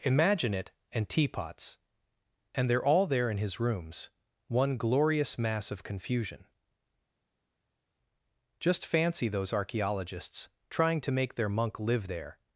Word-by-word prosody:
Imagine 145 - +4
it 95 - -6 0.2
and 110 -2 -1
teapots! 115 - -1 0.8
And 125 - +2
they're 125 +1 +2
all 165 +7 +6
there 125 -8 +1
in 105 - -2
his 100 -2 -2
rooms 95 -9 -2 0.4
one 135 +3 +2
glorious 145 +6 +3
mass 110 -3 0
of 100 -1 -8
confusion. 105 +2 -4 2.1
Just 180 +1 +2
fancy 165 -6 +2
those 100 0 -1
archaeologists 100 -4 -1 0.2
trying 165 -1 +2
to 135 - 0
make 130 -1 0
their 110 -3 -1
'monk' 115 +1 -1
live 110 -2 0
there! 90 -3 -8
115 Hz, 130 wpm, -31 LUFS, 100-140 Hz, 2.1 s, all